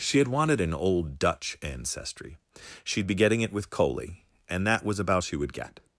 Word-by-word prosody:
She - - +3
had 140 -1 +6
wanted 145 +3 +3
an 80 -2 0
old 85 -5 0
Dutch - - 0
ancestry. 65 -5 -7 0.5
She'd 105 - -1
be 100 - 0
getting 110 +3 +5
it 110 -3 -1
with 100 -3 -4
Coley 90 +3 -2 0.2
and 90 +2 -1
that 110 +1 +3
was 105 -1 -2
about 95 -2 +2
she 85 - -4
would 70 - -4
get. - - -11
100 Hz, 200 wpm, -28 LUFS, 90-110 Hz, 0.5 s, had